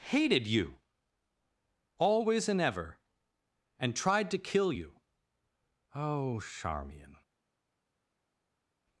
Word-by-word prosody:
hated 265 - +3
you! 110 +1 0 1.2
always 225 0 +3
and 200 -3 +2
ever! 90 - -1 0.8
and 120 -3 -2
tried 200 +8 +2
to 190 -2 -3
kill 195 -3 +2
you" 80 - -8 0.9
"Oh, 140 -5 -3
Charmian! 70 -6 -9
145 Hz, 80 wpm, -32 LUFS, -, 1.2 s, hated